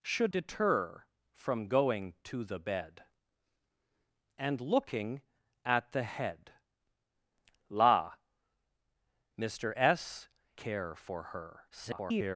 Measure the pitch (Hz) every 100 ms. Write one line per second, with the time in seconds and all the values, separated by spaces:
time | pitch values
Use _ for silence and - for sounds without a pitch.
0 | - - 226 180 - - 208 123 85 85
1 | _ _ _ _ - 117 101 131 139 107
2 | 95 - - 127 104 92 87 95 80 82
3 | - _ _ _ _ _ _ _ _ _
4 | _ _ _ - 139 135 127 254 - 117
5 | 104 135 _ _ _ _ 123 120 - 139
6 | 113 - 117 85 - - _ _ _ _
7 | _ _ _ _ _ _ _ 101 120 104
8 | 82 - _ _ _ _ _ _ _ _
9 | _ _ _ - 110 - 113 127 131 170
10 | - - - _ _ - 117 104 87 76
11 | - 90 80 92 82 82 - - - -
12 | 95 104 101